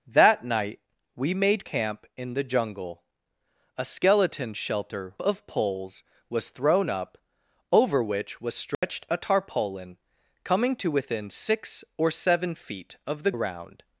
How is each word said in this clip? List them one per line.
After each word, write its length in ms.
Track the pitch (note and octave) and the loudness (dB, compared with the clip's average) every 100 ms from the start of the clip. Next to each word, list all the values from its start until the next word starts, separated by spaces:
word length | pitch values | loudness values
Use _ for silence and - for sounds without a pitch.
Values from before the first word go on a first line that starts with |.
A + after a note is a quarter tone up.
| - | 2
That 360 | B2 F#3+ A3 | 6 8 6
night 360 | B2 A2+ G#2 - _ _ _ | 0 0 -2 -8 _ _ _
we 180 | - C#3+ | -4 -2
made 340 | F#3 G3 G#3+ | 2 2 0
camp 400 | - C3+ A2 G#2+ - | -2 -2 -2 -4 -14
in 180 | - B2+ | -10 -6
the 100 | B2 | -4
jungle. 600 | C3 B2+ A2+ G2 F2+ E2+ _ _ _ _ _ _ _ - | 0 0 0 -6 -10 -10 _ _ _ _ _ _ _ -8
A 80 | |
skeleton 680 | B2+ - F#3 G#3 F#3 - A#2+ | -6 2 4 6 2 -2 -6
shelter 640 | G#2 - G#2+ G2+ G2+ F#2+ - | -6 -2 -2 -2 -8 -8 -2
of 260 | - G3 - | -2 -2 -4
poles 560 | C3 G#2 F#2+ F#2+ - _ _ _ | -2 0 -2 -8 -12 _ _ _
was 200 | A#2 - | -4 -4
thrown 400 | - C#3 F#3+ F#3 | -2 2 2 2
up, 280 | F#2+ F#2 _ _ _ _ _ _ | -4 -6 _ _ _ _ _ _
over 320 | G3+ B3 C#3+ | 4 6 2
which 380 | A2 G2+ - - | 2 -2 -4 -8
was 140 | A#2 | -6
stretched 500 | - - - F3+ - - | -6 -6 -4 -4 -6 -4
a 80 | F3 | -4
tarpaulin, 800 | - G3 F#3+ B2+ G#2 F#2+ F2+ F2+ _ _ _ _ | 2 0 0 -2 -2 -6 -12 -16 _ _ _ _
coming 320 | - F#3+ B3 B3+ | -2 0 2 0
to 140 | F3 | 0
within 380 | C#3+ - A2 G#2 | 0 0 -6 -2
six 540 | - - A3 - - - - | -2 0 0 -2 -6 -8 -2
or 140 | D#3+ | 0
seven 440 | - F#3 F3 F3 | 2 2 2 0
feet 420 | D#3+ - G2 - - | -6 -10 -12 -10 -12
of 180 | - D3 | -8 -2
the 80 | F3+ | -2
around. 520 | B2+ G#2 F2 F2 F2 _ _ | 0 -4 -4 -14 -18 _ _